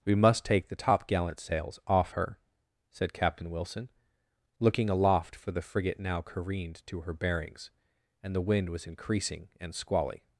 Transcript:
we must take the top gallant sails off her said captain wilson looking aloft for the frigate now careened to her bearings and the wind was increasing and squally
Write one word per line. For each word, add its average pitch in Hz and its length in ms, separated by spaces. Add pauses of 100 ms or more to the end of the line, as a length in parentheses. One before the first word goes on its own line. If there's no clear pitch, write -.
we 101 120
must 107 280
take 98 260
the 98 60
top - 340
gallant 87 340
sails - 440
off 92 280
her 90 260 (540)
said - 220
captain 85 360
wilson 87 400 (680)
looking 113 320
aloft 95 440
for - 140
the 87 120
frigate 92 400
now 92 200
careened 87 680
to 87 140
her 85 120
bearings 85 560 (520)
and 95 140
the 90 120
wind 101 220
was 85 160
increasing 82 640 (100)
and 85 160
squally 76 520 (140)